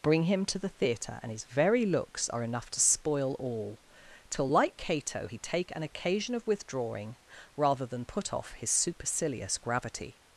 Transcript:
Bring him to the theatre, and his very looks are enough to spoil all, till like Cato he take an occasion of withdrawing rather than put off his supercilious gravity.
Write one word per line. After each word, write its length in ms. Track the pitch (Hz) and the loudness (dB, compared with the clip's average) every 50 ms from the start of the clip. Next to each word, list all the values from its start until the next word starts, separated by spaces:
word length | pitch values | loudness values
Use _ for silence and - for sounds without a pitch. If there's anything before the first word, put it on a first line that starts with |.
Bring 220 | - 151 156 160 165 | 6 6 6 6 6
him 220 | 170 202 190 190 | 4 4 2 2
to 120 | - - | -2 -2
the 120 | 190 196 190 | -4 -4 -6
theatre, 500 | - - - 127 117 - - - 113 113 | -2 0 2 2 2 0 -4 -10 -10 -8
and 100 | - 117 | -8 -8
his 120 | 110 110 - | -8 -8 -10
very 420 | - 120 139 156 185 233 254 233 | -2 2 4 6 6 6 4 4
looks 420 | 196 170 127 - - - - - - | 4 2 2 0 -2 -4 -4 -4 -2
are 120 | - 120 | -2 -2
enough 300 | 117 117 120 120 - - | -2 -2 -4 -4 -6 -6
to 80 | - - | 0 4
spoil 560 | - - - - - 156 147 143 135 131 139 - | 4 4 4 4 2 0 2 2 2 0 -2 -2
all, 400 | 131 127 117 110 104 104 110 - _ - - - - - - - - - | -4 -4 -2 -4 -4 -6 -8 -12 _ -20 -20 -20 -20 -20 -20 -20 -10 -6
till 200 | - - 143 | -2 -2 2
like 300 | 131 147 180 269 - - | 4 6 6 4 4 0
Cato 500 | - - - 175 147 - - - 98 - | -8 -2 -2 -2 0 -2 -4 -6 -6 -6
he 120 | - 120 | -6 -8
take 340 | - - - - 175 180 - - | -10 -4 -2 -2 -2 -2 -2 -6
an 60 | 160 | -8
occasion 540 | 160 147 - - - 175 185 214 208 - 247 | -8 -8 -8 -4 0 0 0 0 0 -2 -4
of 100 | 233 - | -4 0
withdrawing 680 | 220 208 - - - - 131 120 113 113 104 104 113 123 - _ - - - - - _ | 0 0 0 -2 -6 -4 -4 -2 -2 -4 -6 -8 -8 -12 -14 _ -20 -20 -20 -20 -12 _
rather 300 | - 147 139 139 127 135 | 2 4 4 4 2 -2
than 200 | 120 127 123 120 | -6 -4 -6 -6
put 260 | - - 208 196 - | -4 -4 -4 -4 -2
off 200 | - 127 - - | -4 -4 -6 -8
his 180 | - - - - | -12 -8 -2 0
supercilious 880 | - - - 175 170 - - - - - 175 151 127 107 101 95 - | 2 2 2 0 -2 -4 -6 -4 -2 0 -2 -2 -2 -4 -4 -4 -6
gravity. 600 | - - 120 120 123 - - - - 82 - - - _ _ _ | -4 -2 0 0 0 -2 -4 -8 -8 -10 -12 -12 -18 _ _ _